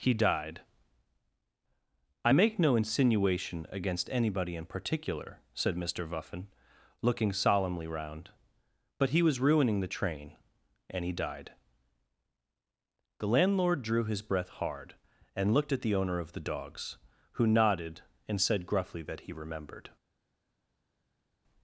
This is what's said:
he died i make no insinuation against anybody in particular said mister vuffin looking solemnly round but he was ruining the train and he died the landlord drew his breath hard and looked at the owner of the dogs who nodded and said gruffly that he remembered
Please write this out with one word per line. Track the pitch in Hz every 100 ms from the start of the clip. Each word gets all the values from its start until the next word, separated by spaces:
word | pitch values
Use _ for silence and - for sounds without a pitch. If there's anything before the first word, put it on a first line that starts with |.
he | 131
died | 113 104 80 78 80 - _ _ _ _ _ _ _ _ _ _ _ _ _ _ _
i | 120
make | 143 220 220
no | 160 117
insinuation | 107 - 127 110 98 90 - 85 78
against | 98 92 90 -
anybody | 123 113 95 90
in | 85
particular | 82 95 - 156 - 78 - - _
said | - 107 85
mister | 85 - 82
vuffin | 82 - 90 101 _ _ _ _ _
looking | 117 117 107
solemnly | 92 117 101 92 90 82
round | 80 76 78 82 _ _ _ _ _ _ _
but | 131
he | 156
was | 170 123
ruining | 135 156 127 104
the | 92 -
train | 95 76 73 - _ _ _ _ _
and | 92
he | 87
died | 87 78 71 - - _ _ _ _ _ _ _ _ _ _ _ _ _ _ _ _
the | 104
landlord | 120 190 196 180 165
drew | 110 117
his | 110 104
breath | - 95 87 -
hard | 82 71 69 - _ _ _
and | - 98
looked | 123 143
at | 131
the | 113 98
owner | 92 90
of | 80
the | 82 78
dogs | 76 69 - - - _ _ _
who | -
nodded | 113 113 110 92 82 82 - _ -
and | 101
said | - 104 90
gruffly | 101 90 85
that | 80 80 -
he |
remembered | 78 78 80 76 - - _ _ _ _ _ _ _ _ _ _ _ _ _ _ _ _ _